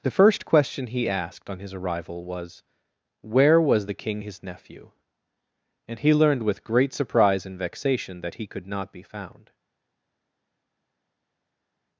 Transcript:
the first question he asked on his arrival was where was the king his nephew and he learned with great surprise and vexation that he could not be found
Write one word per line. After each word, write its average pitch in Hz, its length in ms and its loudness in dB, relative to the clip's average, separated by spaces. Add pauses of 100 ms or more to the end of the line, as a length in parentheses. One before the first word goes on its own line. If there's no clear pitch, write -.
the 131 80 0
first - 340 4
question 139 420 0
he 120 200 -4
asked 95 400 -4
on 95 120 -8
his 95 160 -12
arrival 87 500 -6
was 90 380 -10 (580)
where 139 400 4
was 120 240 2
the 101 100 -6
king 107 280 -6
his 98 240 -12
nephew 90 480 -14 (960)
and 117 100 -8
he 151 160 4
learned 151 300 4
with 104 180 0
great 127 300 2
surprise 104 520 2
and 95 140 -12
vexation 92 640 -4
that 85 160 -8
he 110 100 -8
could 92 220 -12
not 98 240 -6
be 90 100 -16
found 104 480 -14 (2500)